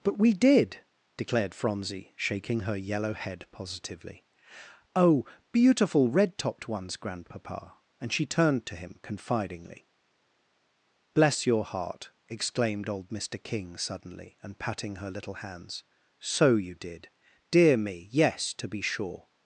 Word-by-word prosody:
"But 200 - 0
we 225 +2 +6
did," 255 +5 +5 0.4
declared - - -1
Phronsie, 100 -2 -5
shaking 115 +3 -2
her 110 -2 -3
yellow 105 +2 -4
head 95 -5 -9
positively 90 -1 -11 0.7
"oh! 170 -8 +6 0.3
beautiful 220 - +5
red 195 - +2
topped - - -4
ones, 95 -6 -6
Grandpapa;" 90 -6 -12 0.2
and 120 - -8
she 155 - +1
turned 150 -9 +2
to - - -9
him 90 +2 -14
confidingly. 100 -5 -6 1.3
"Bless 155 -4 +4
your 115 -4 +2
heart!" - - -8 0.2
exclaimed 110 -2 -2
old 95 -3 -7
Mister 105 -3 -6
King 90 -7 -8
suddenly, - - -8
and 100 - -14
patting 110 -2 -6
her 95 +1 -9
little 100 0 -10
hands, 95 -4 -11 0.4
"so 120 - +4
you 90 -4 -3
did; 85 -1 -14 0.4
dear 165 -6 +8
me, 95 -5 -6
yes, 150 +6 +2
to - - -7
be - - -8
sure." - - -4
105 Hz, 135 wpm, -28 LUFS, 95-145 Hz, 1.3 s, dear